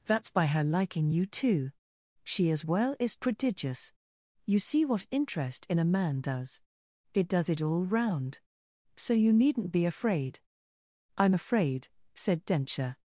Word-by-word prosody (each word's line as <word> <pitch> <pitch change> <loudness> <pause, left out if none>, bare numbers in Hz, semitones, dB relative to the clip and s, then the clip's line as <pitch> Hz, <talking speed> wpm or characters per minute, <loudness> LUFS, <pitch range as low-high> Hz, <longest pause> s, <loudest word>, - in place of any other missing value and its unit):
"That's 220 +1 +1
by 180 -4 +3
her 155 +1 +1
liking 165 0 0
you 170 +4 +1
too. 190 - 0 0.5
She 175 -3 +1
as 155 0 -2
well 220 - +1
is 240 -2 0
prodigious. 215 - -2 0.5
You 205 0 +3
see 300 +10 +3
what 230 -9 -2
interest 170 - -3
in 175 -2 +2
a 165 - +2
man 170 -6 +1
does. 130 -1 -6 0.5
It 190 -3 +2
does 175 -2 0
it 160 -2 0
all 165 +4 0
round. 185 - -1 0.6
So 240 - +2
you 220 -1 +5
needn't 230 -5 +3
be 175 -1 +2
afraid." 170 - -2 0.8
"I'm 195 -1 +5
afraid," 170 - -1 0.3
said 180 -3 -1
Densher. 135 -6 -1
180 Hz, 150 wpm, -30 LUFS, 150-220 Hz, 0.8 s, you